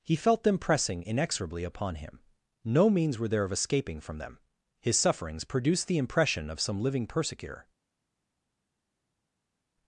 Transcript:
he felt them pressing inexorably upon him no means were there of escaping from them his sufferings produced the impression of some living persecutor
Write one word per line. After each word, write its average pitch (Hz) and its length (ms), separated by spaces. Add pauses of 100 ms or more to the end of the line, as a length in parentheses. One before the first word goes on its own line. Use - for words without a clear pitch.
he 160 120
felt 226 280
them 202 140
pressing 110 460
inexorably 101 600
upon 87 320
him 76 260 (420)
no 147 260
means 160 300
were 113 80
there 104 160
of 92 80
escaping 95 480
from 78 180
them 123 220 (400)
his - 180
sufferings 82 460
produced 139 440
the 175 120
impression 127 500
of 80 100
some 101 220
living 131 240
persecutor - 640 (2250)